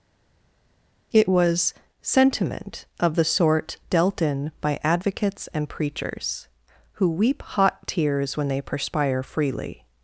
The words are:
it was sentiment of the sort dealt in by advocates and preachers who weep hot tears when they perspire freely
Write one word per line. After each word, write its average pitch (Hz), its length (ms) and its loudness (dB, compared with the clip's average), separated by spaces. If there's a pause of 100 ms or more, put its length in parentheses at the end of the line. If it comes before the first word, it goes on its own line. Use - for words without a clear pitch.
(1120)
it 214 180 6
was 175 460 2 (300)
sentiment - 840 0 (140)
of 165 160 2
the 165 100 4
sort 156 520 0 (120)
dealt 180 320 2
in 147 300 0 (100)
by 151 220 -2
advocates 190 720 -2
and 151 160 -2
preachers - 800 -6 (460)
who 180 160 2
weep 208 320 0
hot - 460 -2
tears 143 480 -2
when 143 140 -2
they 135 100 -2
perspire 139 640 -2
freely - 640 -4 (200)